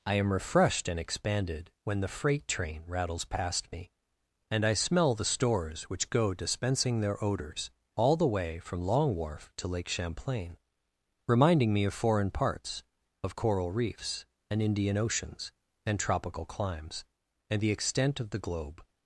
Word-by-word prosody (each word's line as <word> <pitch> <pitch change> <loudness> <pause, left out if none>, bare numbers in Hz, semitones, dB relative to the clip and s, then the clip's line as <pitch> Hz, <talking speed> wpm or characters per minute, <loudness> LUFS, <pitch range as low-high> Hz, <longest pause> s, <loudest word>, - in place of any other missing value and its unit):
I 100 -1 +1
am 100 -1 +3
refreshed 95 - +4
and 85 -2 -2
expanded 90 -1 -3
when 105 -2 -2
the 95 - -1
freight 145 +7 0
train 80 -2 -3
rattles 90 -1 -3
past 95 -2 -2
me, - - -12 0.6
and 110 0 +2
I 110 - +5
smell 155 - +4
the 105 -3 -4
stores 95 - +1
which 95 -1 -3
go 110 -6 +2
dispensing 120 +6 +1
their 100 0 -1
odors 100 -10 -3 0.3
all 140 +5 +6
the 165 -1 +4
way 90 - -2
from 90 +1 -7
Long 130 - +3
Wharf 80 0 -8
to - - -4
Lake 90 0 -5
Champlain, 85 +1 -4 0.7
reminding 130 -1 +7
me 100 -1 +3
of 100 - 0
foreign 105 -4 +2
parts, - - -2 0.4
of 95 +1 -5
coral 95 -6 +1
reefs, 115 0 -3 0.2
and 105 - 0
Indian 105 -2 +1
oceans, 110 -3 -1 0.3
and 105 -2 0
tropical - - -1
climes, 85 -5 -6 0.5
and 105 -1 +1
the 110 -1 +3
extent 135 +6 +1
of 115 -5 -6
the 115 - -3
globe. 80 -3 -7
100 Hz, 160 wpm, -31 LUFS, 90-115 Hz, 0.7 s, reminding